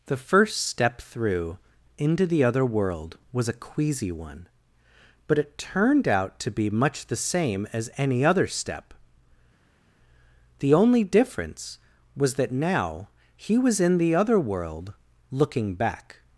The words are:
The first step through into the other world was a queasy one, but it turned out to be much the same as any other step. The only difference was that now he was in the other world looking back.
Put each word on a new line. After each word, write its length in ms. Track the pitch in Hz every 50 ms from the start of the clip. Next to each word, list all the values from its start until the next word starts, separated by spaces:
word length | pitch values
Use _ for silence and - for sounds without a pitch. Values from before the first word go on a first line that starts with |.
| _
The 100 | - 139
first 500 | 131 - - - 196 214 208 - - -
step 340 | - - - 120 120 123 -
through 560 | - - - 120 113 107 92 87 85 82 - - _ _ _ _ _ _ _
into 280 | - 147 151 165 170 190
the 180 | 170 170 156 127
other 220 | 120 117 135 131
world 520 | 123 110 107 101 92 87 80 80 82 - - _ _
was 160 | - 123 120
a 60 | 117 113
queasy 580 | - - - - - 151 151 143 127 110 90
one, 360 | 85 78 82 76 71 85 87 _ _ _ _ _ _ _ _ _ _ _ - _ _ _ _
but 100 | - 156
it 200 | 151 147 - _
turned 500 | - - - - 190 208 254 294 294 233
out 320 | - 104 95 95 98 _ _
to 120 | - 117
be 180 | 101 - 107 104
much 380 | 104 110 131 151 - - -
the 80 | - 120
same 520 | - - - - 180 170 127 98 95 104 -
as 180 | - 113 113 120 -
any 280 | - 139 139 127 123 135
other 220 | 160 180 190 127
step. 460 | - - - - - 80 - - _ - - - _ _ _ _ _ _ _ _ _ _ _ _ _ _ _ _ _ _ _ _ _ _ _ _ _ _ _ _ _ _ _
The 140 | - 139 147
only 300 | 165 214 247 247 240 214
difference 760 | 175 - 202 254 - - - 85 78 - - - - - _ _ _ _ _ _ _ _
was 180 | 135 143 135 123
that 160 | - 127 -
now 580 | 127 131 156 175 190 139 95 82 78 85 101 - _ _ _ _ _
he 200 | _ - - 208
was 220 | 247 254 254 214 196
in 200 | 175 175 180 175
the 160 | 170 170 160
other 240 | 170 214 220 233 202
world 540 | 147 107 98 90 85 80 78 80 90 101 - _ _ _ _ _ _ _
looking 440 | 131 135 151 143 - 131 107 101 90
back. 460 | 87 117 107 - - _ _ - _ _ _ _